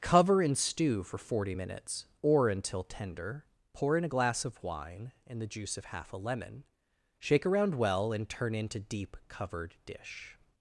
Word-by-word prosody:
Cover 180 +3 +8
and 145 -6 +3
stew 125 - +2
for 95 - -8
forty 100 -2 -2
minutes, 90 -1 -6 0.2
or 150 -5 +7
until 95 -1 -2
tender; 95 - -9 0.3
pour 145 +3 +2
in 170 - +2
a - - -1
glass 125 -3 +2
of 125 -5 -8
wine 90 +9 -8
and 115 -3 -8
the - - -4
juice 105 -2 -5
of - - -11
half - - -10
a - - -7
lemon, 120 +4 -6 0.5
shake 145 +3 +4
around 195 -1 +4
well, 105 -2 +2
and 105 -1 -3
turn 115 -2 -3
into 110 +1 -4
deep 100 -2 -8
covered 85 -1 -8
dish. - - -12
110 Hz, 175 wpm, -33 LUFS, 95-140 Hz, 0.5 s, Cover